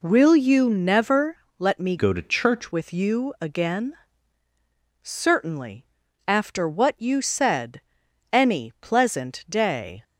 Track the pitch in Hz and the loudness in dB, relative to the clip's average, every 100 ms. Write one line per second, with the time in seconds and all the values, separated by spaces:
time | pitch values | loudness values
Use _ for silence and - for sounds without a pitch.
0 | 170 226 294 330 254 269 254 202 180 208 | 4 6 8 6 4 4 4 2 2 2
1 | 220 269 302 330 _ _ 185 - 185 175 | 2 0 0 -8 _ _ -2 -2 -4 0
2 | 101 87 - - - 233 - 170 - 175 | 0 0 -4 0 0 0 -4 -8 -6 -4
3 | 196 226 269 - 156 160 170 185 247 330 | -2 -2 -4 -6 -8 -4 -2 -2 -6 -10
4 | _ _ _ _ _ _ _ _ _ _ | _ _ _ _ _ _ _ _ _ _
5 | - - 330 339 165 151 120 101 _ _ | -14 -4 0 0 0 -8 -10 -14 _ _
6 | _ _ - 202 - - 165 160 269 - | _ _ -2 0 0 -4 -4 0 0 0
7 | 233 277 254 - 262 147 117 - _ _ | -4 -2 -4 0 0 0 -6 -16 _ _
8 | _ _ _ 240 262 170 113 _ - 233 | _ _ _ 2 2 0 -6 _ -2 0
9 | 254 147 127 - - 208 214 131 90 95 | 0 -2 -8 -12 -6 -2 -2 -2 -8 -16
10 | _ | _